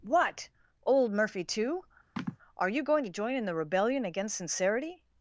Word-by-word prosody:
"What! 325 - +2 0.4
old 255 -4 +5
Murphy, 205 -3 +1
too? 245 - -2 0.8
Are 180 - +3
you 290 +10 0
going 300 +1 +3
to - - -6
join 215 +8 -3
in 240 -6 -2
the 175 - -2
rebellion 195 - +1
against 195 +4 -3
sincerity?" 220 - -1
215 Hz, 160 wpm, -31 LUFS, 190-270 Hz, 0.8 s, old